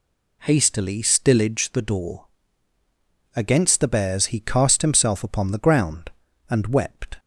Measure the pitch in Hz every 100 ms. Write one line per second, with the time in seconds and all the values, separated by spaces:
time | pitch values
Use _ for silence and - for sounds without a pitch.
0 | _ _ _ _ - 151 - - 95 104
1 | 110 - 143 120 110 113 - 127 110 98
2 | 85 95 _ _ _ _ _ _ _ _
3 | _ _ _ - 107 135 180 - 131 113
4 | 95 95 - 113 - 127 139 - 156 139
5 | 117 98 113 - 95 101 160 151 87 78
6 | - - _ _ _ 113 104 131 - _
7 | - -